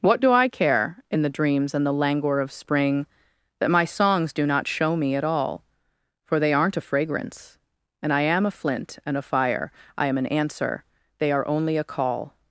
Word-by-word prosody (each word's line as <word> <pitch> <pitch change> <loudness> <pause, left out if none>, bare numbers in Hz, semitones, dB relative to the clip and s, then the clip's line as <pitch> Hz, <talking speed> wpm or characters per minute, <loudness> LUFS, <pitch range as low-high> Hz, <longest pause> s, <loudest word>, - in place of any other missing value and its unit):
What - - +5
do 265 -2 +5
I 250 +1 +6
care, 255 +1 +1
in 155 - +1
the 150 - +1
dreams 140 0 0
and 145 0 +1
the 140 - +1
languor 145 0 +1
of 135 0 -3
spring, 140 0 0 0.5
That - - +1
my 170 0 +5
songs 175 -3 +1
do 145 0 0
not 140 -1 +1
show 160 +1 +1
me 140 -4 0
at 140 +1 -1
all? 155 -3 -2 0.6
For 160 - +1
they 150 -1 +3
aren't 155 +8 +2
a 170 - -2
fragrance, 145 +1 -4 0.4
and 150 - -2
I 140 0 +3
am 170 +7 +3
a - - -2
flint 140 -9 -5
and 145 -1 -2
a 140 - -2
fire, 130 -2 -1 0.2
I 145 - 0
am 135 0 0
an 130 - -1
answer, 150 +1 -2 0.3
they 150 -1 +1
are 140 -1 0
only 155 +2 0
a 155 - 0
call. 130 -4 -4
145 Hz, 205 wpm, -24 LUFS, 140-160 Hz, 0.6 s, I